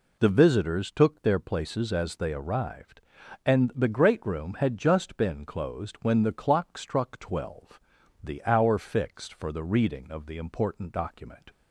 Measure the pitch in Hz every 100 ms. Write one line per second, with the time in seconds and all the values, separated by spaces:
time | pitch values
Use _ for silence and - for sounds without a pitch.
0 | _ _ 110 95 165 120 82 85 98 -
1 | 151 _ 110 95 - 92 80 110 113 90
2 | 85 - 82 73 73 127 87 - - -
3 | _ - - - - 131 123 131 123 110
4 | 180 226 110 82 82 98 139 113 151 185
5 | - - 104 73 73 - 69 64 98 -
6 | 117 113 110 - - 156 - - - 135
7 | 123 - - 85 - - _ - _ _
8 | _ _ - 71 - 113 113 104 - 113
9 | - - - - 82 78 80 113 107 69
10 | 65 78 76 80 82 - 104 - 90 -
11 | 82 - 76 - - _ _